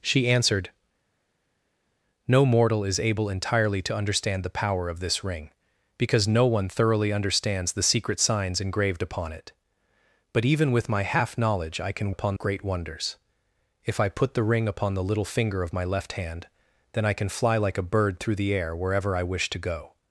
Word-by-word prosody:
She 130 -3 +3
answered, 115 -6 +3 1.6
'No 130 +3 +7
mortal 115 -3 +4
is 95 -1 0
able 110 -1 0
entirely 100 +1 +1
to 110 - -3
understand 100 -2 -1
the 90 - -5
power 95 -3 -2
of 85 0 -7
this 90 0 -1
ring, 85 -6 -7 0.5
because 120 -3 +3
no 120 +3 +5
one 105 -6 +1
thoroughly 110 -1 +2
understands 100 -2 0
the - - -5
secret - - +3
signs 95 -4 +2
engraved 95 -2 -1
upon - - -6
it. - - -15 0.8
But 115 +1 +1
even 155 -1 +4
with 120 -1 +1
my 100 -2 +1
half 115 +4 0
knowledge 95 -8 -1
I 100 - -4
can 100 -1 -4
upon 100 +1 -3
great 100 0 -3
wonders. 85 -5 -5 0.7
If - - -4
I - - +4
put 135 -1 -1
the 120 - +1
ring 115 0 +2
upon 100 0 -2
the 95 -1 -2
little 105 +1 -1
finger 100 +1 -1
of 85 0 -6
my 90 -1 -2
left 95 +2 -4
hand, 85 -2 -8 0.5
then 110 - -1
I 105 -1 +2
can 100 -1 -4
fly 115 +2 +1
like 100 -2 -1
a 90 -3 -4
bird 105 -4 +1
through 110 -2 -2
the 100 0 -1
air 85 -4 -2
wherever 95 +2 -1
I 90 - -1
wish 90 +1 -1
to 95 - -5
go. 85 -3 -7
100 Hz, 190 wpm, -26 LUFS, 95-110 Hz, 1.6 s, No